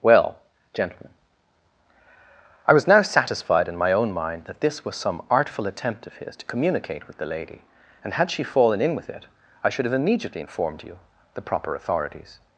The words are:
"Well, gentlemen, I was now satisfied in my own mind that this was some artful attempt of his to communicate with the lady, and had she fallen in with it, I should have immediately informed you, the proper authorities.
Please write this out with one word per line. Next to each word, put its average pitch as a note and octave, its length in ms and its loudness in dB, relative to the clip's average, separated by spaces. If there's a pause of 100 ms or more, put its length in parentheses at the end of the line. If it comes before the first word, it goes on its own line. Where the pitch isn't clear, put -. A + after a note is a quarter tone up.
"Well, F#2 360 8 (340)
gentlemen, - 400 -4 (1500)
I - 80 4
was D3+ 140 2
now G3+ 160 6
satisfied G#2+ 640 0
in F2 100 -8
my F2+ 140 2
own G#2+ 200 2
mind E2 340 -6
that - 160 -10
this D3+ 220 -2
was - 120 -8
some F2 340 -4
artful B2 380 0
attempt A2 400 -6
of - 100 -18
his - 200 -12
to - 80 -18
communicate A#2+ 640 -2
with - 100 -20
the D2+ 100 -6
lady, D#2+ 340 -8 (420)
and G#2 120 -6
had F3 160 0
she - 120 -6
fallen A2 380 4
in D#3 140 0
with - 160 -10
it, - 160 -16 (360)
I G#2+ 60 2
should B2 160 -2
have B2+ 160 0
immediately F3+ 400 -2
informed D#2 460 -6
you, - 140 -14 (360)
the - 80 -8
proper - 320 -4
authorities. D2+ 640 -4 (180)